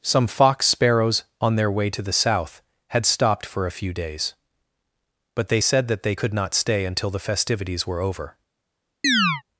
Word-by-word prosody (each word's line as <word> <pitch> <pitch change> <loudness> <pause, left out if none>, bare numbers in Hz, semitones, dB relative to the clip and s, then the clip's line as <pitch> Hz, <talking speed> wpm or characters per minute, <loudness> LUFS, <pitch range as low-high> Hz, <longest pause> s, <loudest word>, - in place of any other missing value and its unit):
Some 130 -3 +3
fox 135 +5 +3
sparrows 115 -2 +3
on 115 -1 +1
their 105 -1 +1
way 105 0 -2
to 105 - -6
the 100 -2 -7
south - - +1 0.2
had - - -1
stopped - - +2
for 95 -2 -5
a - - -6
few 90 0 -7
days; 80 -3 -5 1.0
but 115 -5 -3
they 110 -1 +2
said 130 +2 +2
that 110 -4 -3
they 105 -2 -1
could 105 +2 -4
not 100 -2 -3
stay 105 -4 +1
until 95 +3 -3
the 100 0 -6
festivities 95 -4 -2
were 90 -1 -5
over. 95 -1 -6
105 Hz, 175 wpm, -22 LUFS, 95-115 Hz, 1.0 s, Some